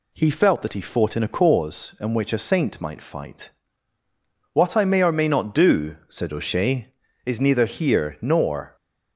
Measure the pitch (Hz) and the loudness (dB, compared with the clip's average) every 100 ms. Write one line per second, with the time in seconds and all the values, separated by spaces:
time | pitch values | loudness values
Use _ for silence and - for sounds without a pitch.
0 | _ - 156 - 208 156 110 104 - 120 | _ -2 -2 4 2 2 -4 -6 -4 0
1 | 107 113 110 - 170 107 78 - - - | 2 0 -4 2 4 4 0 -6 -8 -6
2 | 110 113 104 110 - 185 131 - 78 73 | -4 -2 -2 -2 0 0 0 -4 -10 -10
3 | - 71 69 - - _ _ _ _ _ | -14 -12 -12 -12 -16 _ _ _ _ _
4 | _ _ _ _ _ - 175 220 196 190 | _ _ _ _ _ 0 2 2 2 2
5 | 180 156 156 143 104 135 180 95 78 80 | 2 2 2 0 0 4 4 4 -2 -10
6 | _ - 85 73 - 90 107 131 107 _ | _ -8 -6 -4 -2 0 0 -2 -6 _
7 | _ _ - 113 139 123 110 - 151 101 | _ _ -6 0 2 2 0 0 0 2
8 | 76 73 127 165 98 71 - _ _ _ | 0 -6 -2 0 0 -4 -10 _ _ _
9 | _ | _